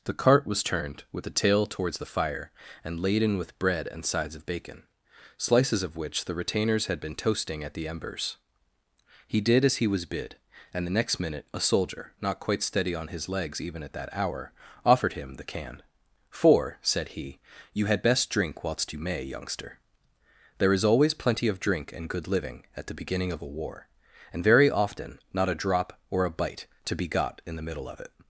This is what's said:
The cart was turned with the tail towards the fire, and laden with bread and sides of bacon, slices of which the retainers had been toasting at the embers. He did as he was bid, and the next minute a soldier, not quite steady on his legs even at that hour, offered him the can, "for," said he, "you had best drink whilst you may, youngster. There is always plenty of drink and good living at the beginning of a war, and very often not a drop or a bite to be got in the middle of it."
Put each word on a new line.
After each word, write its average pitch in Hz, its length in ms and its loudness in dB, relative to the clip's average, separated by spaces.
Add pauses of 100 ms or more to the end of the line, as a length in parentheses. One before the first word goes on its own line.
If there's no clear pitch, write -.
The - 100 -4
cart 139 320 6
was 104 160 -2
turned 76 480 -4
with 90 140 -8
the 80 60 -8
tail 101 360 4
towards 90 320 -4
the - 140 -10
fire, 76 400 -4 (340)
and 85 160 -4
laden 104 340 2
with - 240 -6
bread 87 280 0
and 82 180 -10
sides 78 280 -2
of 76 120 -14
bacon, - 380 -8 (520)
slices 120 480 2
of 82 140 -8
which 78 260 -4
the 87 100 -4
retainers 107 520 0
had 87 160 -4
been 78 140 -6
toasting - 480 -2
at 76 100 -10
the 80 120 -6
embers. - 520 -8 (920)
He 110 140 0
did 117 240 6
as 131 100 2
he 120 120 2
was 92 180 0
bid, 73 300 -8 (360)
and 90 140 -4
the 90 100 0
next - 240 -2
minute 78 320 -6
a 87 80 -6
soldier, - 600 0
not 98 160 -2
quite 104 240 -2
steady 92 320 -2
on 80 140 -6
his 80 200 -8
legs 90 320 -4
even 82 220 -6
at 71 120 -12
that - 220 -8
hour, 80 360 -4 (340)
offered 120 280 6
him 67 200 -8
the 67 100 -12
can, 65 380 -10 (480)
"for," 107 520 6
said - 280 -2
he, - 300 -10 (340)
"you 104 120 0
had 104 180 0
best 127 260 4
drink 87 320 -2
whilst - 320 -4
you 78 60 -8
may, 80 240 -4
youngster. - 580 -10 (760)
There 98 160 6
is 95 100 4
always 127 300 6
plenty 117 340 2
of 95 120 -2
drink 85 340 0
and 82 160 -8
good 87 180 -4
living 78 380 -2 (100)
at - 120 -10
the 80 60 -8
beginning 90 380 -2
of 80 80 -6
a 76 60 -8
war, 73 420 -8 (460)
and 82 100 -4
very 123 260 8
often - 500 -2 (120)
not 95 180 2
a 85 60 0
drop 92 420 0 (120)
or 92 160 2
a 87 40 0
bite - 360 -4 (180)
to 101 120 -2
be 85 120 -2
got - 380 -2
in 82 100 -6
the 80 60 -6
middle 80 260 -6
of - 140 -12
it." - 100 -14 (180)